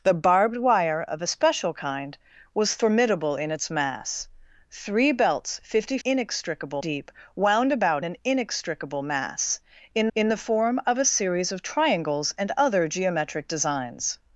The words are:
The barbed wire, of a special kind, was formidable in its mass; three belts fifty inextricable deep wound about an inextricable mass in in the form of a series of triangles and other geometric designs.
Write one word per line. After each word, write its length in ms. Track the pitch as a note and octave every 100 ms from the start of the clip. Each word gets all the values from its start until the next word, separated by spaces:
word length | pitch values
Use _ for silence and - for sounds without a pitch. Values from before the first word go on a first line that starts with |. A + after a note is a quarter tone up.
The 120 | G3
barbed 420 | E3+ F3+ F#3 A3 A#3+
wire, 460 | B3 G#3+ E3 D#3
of 180 | - D#3
a 60 | E3+
special 480 | - D#4+ - F3+
kind, 420 | D#3 C#3+ C3+ C#3 - _ - -
was 180 | G#3 G#3
formidable 640 | - A3+ G#3+ B3 F3+ D3+
in 160 | C#3 D3+
its 180 | D#3 -
mass; 580 | D#3 C#3 A#2 - - - - - - _
three 400 | - - G#3 C#4
belts 500 | C4 G3+ C#3+ - -
fifty 360 | - A3 G#3+ C4+
inextricable 800 | B3+ C4 A#3 - - D3+ C#3+ C#3+
deep 300 | D#3+ C#3+ - - -
wound 380 | - G3+ G#3+ C4
about 340 | C4+ F#3 D3
an 140 | E3+ F3+
inextricable 800 | B3+ C4 A3+ - - D#3 C#3+ C#3+
mass 560 | C#3 C#3 F2+ - - - _ - -
in 160 | A3 A3
in 160 | A3 G#3+
the 80 | G#3+
form 420 | - A3 A3+ B3+
of 140 | - B3
a 100 | C4+
series 420 | - F#3+ F3+ F3+
of 120 | F#3+
triangles 720 | - - D#4 F#3 D3+ D3 D3 -
and 160 | G3+
other 320 | - C#4+ G3 E3
geometric 600 | F3 F#3 E3 D3+ D#3 D3
designs. 720 | D#3+ D#3+ C#3+ B2 C2+ - - _